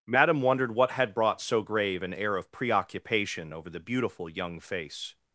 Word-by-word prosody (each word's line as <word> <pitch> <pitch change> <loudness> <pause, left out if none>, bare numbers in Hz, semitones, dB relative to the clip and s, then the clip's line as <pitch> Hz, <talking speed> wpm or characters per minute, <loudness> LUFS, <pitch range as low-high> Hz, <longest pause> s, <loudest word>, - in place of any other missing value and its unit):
Madame 135 +6 +6
wondered 130 -2 +2
what 130 +1 +5
had 130 -6 +1
brought 110 +1 +2
so - - +1
grave 100 -3 -1
an 90 -1 -5
air - - -1
of - - -7
preoccupation 95 -7 -1
over 80 0 -12
the 85 - -10
beautiful 115 -2 -3
young 85 -1 -7
face. - - -7
105 Hz, 180 wpm, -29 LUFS, 90-125 Hz, -, Madame